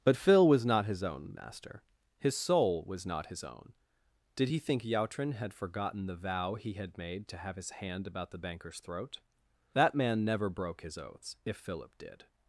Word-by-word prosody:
But 130 -1 +7
Phil 190 +1 +9
was 140 -6 +7
not 110 -3 +4
his 100 -2 -4
own 75 -7 -6
master. - - -14 0.3
His 140 -1 +1
soul 140 - +3
was 95 -2 -8
not 85 -4 -5
his - - -9
own. - - -14 0.6
Did 130 -1 +2
he 160 +3 0
think 135 -6 -1
Yautrin 115 +6 -1
had 105 -4 -7
forgotten 100 +1 -5
the 95 -2 -6
vow 90 +1 -3
he 110 -1 -7
had 95 -4 -10
made 90 +4 -8
to - - -11
have 95 0 -8
his 95 -2 -8
hand 95 0 -7
about 90 -2 -8
the 95 - -11
banker's 85 -1 -9
throat? - - -9 0.5
That - - +6
man 115 -6 +2
never 105 -2 +1
broke 90 -1 -6
his 80 -2 -10
oaths, - - -11
if - - -5
Philip - - -10
did. - - -16
100 Hz, 195 wpm, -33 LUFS, 90-115 Hz, 0.6 s, Phil